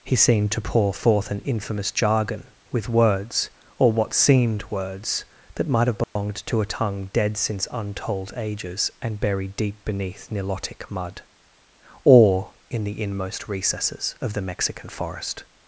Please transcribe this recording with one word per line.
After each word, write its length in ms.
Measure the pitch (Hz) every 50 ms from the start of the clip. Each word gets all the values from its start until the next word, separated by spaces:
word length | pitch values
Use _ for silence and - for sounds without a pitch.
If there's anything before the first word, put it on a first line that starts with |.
| _
He 120 | - 131
seemed 360 | 117 - - 117 107 104 104 -
to 80 | -
pour 340 | - - - 117 104 101 95
forth 340 | - - 120 107 104 98 -
an 120 | 107 101
infamous 500 | - 147 123 110 - - 107 104 101 -
jargon, 560 | - - 113 107 110 110 107 104 110 98 - - _ _ _ _
with 180 | - 117 104 -
words, 600 | 113 117 117 110 98 95 101 120 - - - - - _ _ - _ -
or 120 | 131 117
what 220 | 110 110 107 -
seemed 500 | - - - - 135 131 120 117 110 104 - -
words, 540 | 107 98 95 95 95 95 113 - - - - _ _ - - - -
that 120 | - 170
might 220 | 165 127 113 117 120
have 100 | 110 -
belonged 480 | 120 _ _ 104 101 104 101 - -
to 140 | - - 113
a 60 | 104
tongue 400 | - - - 117 104 98 98 98
dead 300 | 95 - 117 107 104 107
since 300 | - - - 107 95 - -
untold 640 | - 120 107 101 98 - - - 104 95 95 95 -
ages 540 | - 110 110 104 101 - 90 90 98 - - _ _
and 180 | - 117 107 104
buried 360 | - 104 98 98 95 95 98
deep 260 | - 107 104 104 -
beneath 480 | _ - 101 98 98 92 90 - - -
Nilotic 580 | 107 101 95 98 95 92 - - - _ - -
mud, 340 | 104 95 90 87 - - - _ _ _ _ _ _ _ _ _ _ _ _ - - - _
or 500 | 143 131 123 110 101 92 95 98 - - _ _ _
in 140 | - 113 104
the 160 | 104 101 107
inmost 480 | 107 98 98 98 95 95 - - - -
recesses 680 | 101 95 92 - - 92 - - - - - - - _
of 140 | - 110 104
the 120 | 107 95
Mexican 420 | 92 90 - - - - - - -
forest. 540 | - - 90 82 - - - - - - - _ _ _ _